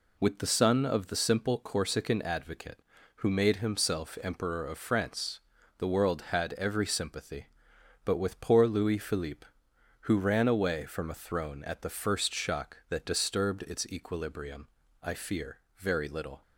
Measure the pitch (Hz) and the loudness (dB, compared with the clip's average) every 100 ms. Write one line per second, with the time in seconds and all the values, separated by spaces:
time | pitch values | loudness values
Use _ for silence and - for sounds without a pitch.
0 | _ _ 101 - 98 - 113 123 139 110 | _ _ 0 2 -2 4 6 6 2 0
1 | 92 - - 113 127 120 - 101 95 - | -2 -2 2 2 2 -2 -2 -2 0 -2
2 | - 110 85 82 76 82 - - _ - | 0 -2 0 -4 -6 -14 -14 -16 _ -20
3 | - - 104 95 101 95 113 101 - 80 | -20 -2 0 4 4 4 0 0 0 -2
4 | 82 - 92 85 90 85 73 80 - 117 | -4 -8 -6 -4 -4 -4 -6 -8 0 0
5 | - - - - _ _ _ _ 92 92 | 0 -6 -8 -10 _ _ _ _ 0 4
6 | 101 85 - 87 85 82 98 107 101 - | 4 2 0 -2 -2 -2 -2 0 0 -2
7 | 85 - - 71 - _ _ - - _ | -4 -8 -10 -12 -12 _ _ -20 -20 _
8 | - 87 92 - - 113 117 104 107 104 | 0 0 0 -4 6 6 8 4 2 0
9 | - 98 82 - - _ _ _ _ _ | 0 -2 -2 -8 -18 _ _ _ _ _
10 | - 107 95 107 120 113 95 80 73 - | 2 4 4 4 4 4 2 0 -4 -6
11 | 80 87 - 85 78 71 78 82 87 - | -6 -8 -4 -4 -4 -8 -8 -6 -6 -4
12 | 107 98 - - - 78 - - _ 82 | -2 0 -2 -2 -2 -4 -4 -16 _ -6
13 | - 87 - 98 101 95 80 82 - 95 | -2 -2 0 0 0 -2 -8 -8 -8 -8
14 | - 85 78 - 71 71 71 _ _ _ | -6 -6 -4 -6 -10 -12 -16 _ _ _
15 | 87 82 - 87 67 - _ _ 95 85 | -8 -6 -6 -6 -6 -12 _ _ 0 0
16 | 73 76 73 67 _ | -2 -6 -8 -14 _